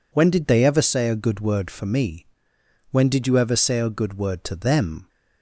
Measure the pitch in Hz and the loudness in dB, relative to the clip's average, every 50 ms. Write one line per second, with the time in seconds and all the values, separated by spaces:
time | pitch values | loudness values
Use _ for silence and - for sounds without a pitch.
0 | _ _ _ 147 160 180 170 185 147 - 123 113 123 143 143 156 143 - - 131 | _ _ _ 2 2 4 2 0 2 2 4 4 4 4 4 2 0 0 -2 -2
1 | 120 117 113 110 - 117 101 98 104 107 104 101 92 87 - - - 98 107 139 | 0 0 -2 0 0 -2 -2 0 -2 -2 -2 -2 -4 -6 -10 -8 -6 -2 -2 -2
2 | 131 95 80 85 _ _ _ _ _ _ _ _ _ _ _ _ _ - - 131 | -2 -4 -6 -12 _ _ _ _ _ _ _ _ _ _ _ _ _ -2 0 2
3 | 135 135 131 135 120 131 127 127 123 113 123 113 - - 123 117 117 117 107 - | 2 2 2 0 0 2 2 2 2 2 0 -2 0 0 -2 -2 -2 -4 -2 -4
4 | 113 101 98 98 101 98 92 87 _ - 98 87 101 123 147 156 104 82 78 85 | -4 -4 -4 -4 -4 -4 -4 -6 _ -12 -10 -4 0 0 2 2 0 -2 -6 -12
5 | 92 _ _ _ _ _ _ _ | -14 _ _ _ _ _ _ _